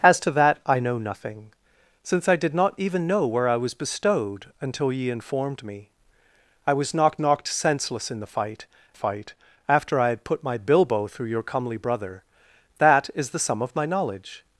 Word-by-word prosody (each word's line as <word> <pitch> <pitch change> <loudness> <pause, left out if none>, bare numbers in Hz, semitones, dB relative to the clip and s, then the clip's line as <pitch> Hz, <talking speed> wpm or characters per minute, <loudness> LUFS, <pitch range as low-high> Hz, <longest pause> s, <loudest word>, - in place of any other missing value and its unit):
"As 180 -1 +9
to 175 - 0
that 150 0 +5
I 135 -2 +3
know 120 -1 -1
nothing, 110 0 -9 0.5
since 180 -1 -1
I 185 - +7
did 165 -2 -2
not 190 +3 +3
even 185 -2 -2
know 200 +4 +2
where 120 +2 +1
I 120 -1 +3
was 125 0 -4
bestowed 130 - -1
until 135 0 -2
ye 130 -1 -3
informed 135 +4 -5
me. 100 -1 -13 0.8
I 145 - +4
was 140 +3 -2
knocked 155 -1 +3
knocked 145 -1 +2
senseless 140 -7 -1
in 115 - -7
the 105 - -10
fight 110 +1 -6 0.3
fight, 105 +1 -5 0.3
after 145 -1 +3
I 120 - +4
had 120 -3 -3
put 160 - -3
my 125 -4 -3
bilbo 105 - +3
through 120 - -9
your 115 0 -3
comely 125 -2 -4
brother. 105 -5 -5 0.5
That 145 -2 +6
is 145 -6 -4
the - - -5
sum 115 - 0
of 125 0 -5
my 155 - +1
knowledge." 155 - -5
130 Hz, 190 wpm, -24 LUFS, 115-155 Hz, 0.8 s, As